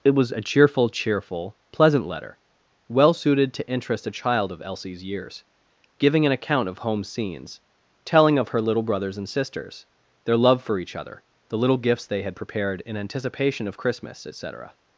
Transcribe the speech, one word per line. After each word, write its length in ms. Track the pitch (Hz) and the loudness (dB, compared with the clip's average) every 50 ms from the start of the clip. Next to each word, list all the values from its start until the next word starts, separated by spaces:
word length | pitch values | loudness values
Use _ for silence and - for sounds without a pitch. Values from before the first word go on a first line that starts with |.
| _ | _
It 120 | 139 139 | 4 4
was 160 | 139 127 117 | 4 2 0
a 100 | - 113 | -2 -6
cheerful 480 | 107 - - 143 147 139 - 131 120 113 | -6 0 6 6 6 6 6 2 0 0
cheerful, 640 | - - - 117 107 98 - _ 92 85 85 98 - _ _ _ | 0 -4 -2 0 -2 -2 -2 _ -8 -8 -8 -10 -12 _ _ _
pleasant 360 | - - 156 156 147 131 85 | 2 4 4 6 6 2 -2
letter, 320 | 85 87 73 57 50 - _ _ _ _ _ _ _ _ _ _ | -2 -8 -10 -10 -14 -18 _ _ _ _ _ _ _ _ _ _
well 260 | _ 117 127 143 156 | _ 4 6 6 6
suited 400 | 170 - - 147 143 139 139 131 | 4 4 2 2 4 4 2 0
to 160 | - - - - | -2 -8 -6 -4
interest 380 | 127 123 - - 117 107 - | -4 -6 -2 -4 -6 -4 -4
a 60 | 113 | -10
child 400 | 101 - - 123 120 113 101 90 | -10 -4 -2 0 0 0 0 -2
of 100 | 90 80 | -6 -10
Elsie's 400 | 82 87 92 - - 95 90 87 | -10 -10 -10 -10 -10 -12 -12 -10
years; 400 | 92 95 98 95 - - - - _ _ _ _ _ _ _ _ _ _ _ _ | -8 -8 -8 -8 -8 -12 -16 -20 _ _ _ _ _ _ _ _ _ _ _ _
giving 260 | 139 143 147 160 151 | 2 4 4 4 4
an 60 | 143 | 4
account 380 | 135 123 - - 151 135 110 92 | 2 0 0 0 0 0 0 -2
of 100 | 92 - | -4 -4
home 240 | - 113 110 104 | -4 -2 -2 -2
scenes; 560 | 98 - - - 110 95 82 65 65 - - - _ _ _ _ _ _ _ _ _ | -4 -6 -6 -6 -6 -6 -6 -10 -14 -16 -18 -20 _ _ _ _ _ _ _ _ _
telling 340 | - - 160 156 156 151 135 | 4 6 6 6 6 4 2
of 100 | 120 - | 2 0
her 120 | - 117 | -2 0
little 220 | 110 110 110 113 | 0 2 0 0
brothers 340 | 110 113 104 95 98 98 95 | 0 0 -2 -2 -2 -4 -6
and 120 | 101 101 - | -6 -10 -4
sisters, 580 | - 143 135 - - - 64 - - - - _ _ _ _ _ _ _ | -4 -4 -4 -4 -6 -12 -12 -12 -16 -20 -20 _ _ _ _ _ _ _
their 140 | _ - 117 | _ 0 2
love 260 | 117 120 123 131 120 | 6 6 6 6 4
for 160 | - - 107 92 | 2 -4 -4 -4
each 160 | 85 - - | -4 -6 -10
other; 300 | 87 73 - - - _ _ _ _ _ _ | -12 -12 -12 -16 -20 _ _ _ _ _ _
the 100 | 113 110 | -2 0
little 200 | 120 131 135 131 | 2 2 2 2
gifts 280 | 117 120 117 113 - | 2 0 0 0 -2
they 160 | _ 104 98 | _ -6 -4
had 140 | 95 98 90 | -4 -6 -8
prepared 440 | - 104 - - 107 101 98 95 87 - | -8 -12 -6 -4 -4 -2 -2 -4 -6 -8
in 100 | - 110 | -8 -8
anticipation 720 | 104 101 98 - 135 120 127 - - 139 139 135 - 113 | -8 -8 -6 -8 -6 -6 -6 -4 -2 -2 -2 -2 -2 -8
of 100 | 101 92 | -8 -8
Christmas, 480 | - - 123 117 - - 117 - - - | -2 -2 -2 -2 -2 -10 -14 -14 -14 -16
et 120 | - - | -16 -14
cetera. 360 | - - 78 - - - - _ _ _ _ _ | -10 -12 -10 -10 -12 -16 -18 _ _ _ _ _